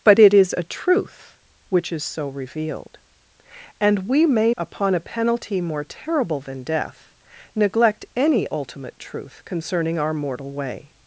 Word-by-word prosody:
But 205 -2 +9
it 210 -3 +10
is 195 -2 +6
a 175 - -1
truth 365 - -1 0.3
which 180 -2 +1
is 160 -3 -4
so 155 -2 -4
revealed; 140 +3 -7 0.8
and 205 -2 +2
we 285 +6 +4
may 230 -5 +3
upon 185 +3 -1
a 170 - -5
penalty 230 -4 -1
more 155 -4 -4
terrible 245 - -3
than 135 -1 -10
death, 160 +2 -4 0.4
neglect 215 +1 +3
any 265 -3 +2
ultimate 135 -3 -8
truth - - -12
concerning 170 -1 -2
our 155 0 -1
mortal 140 -3 -5
way. 140 +1 -8
175 Hz, 145 wpm, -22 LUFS, 150-220 Hz, 0.8 s, it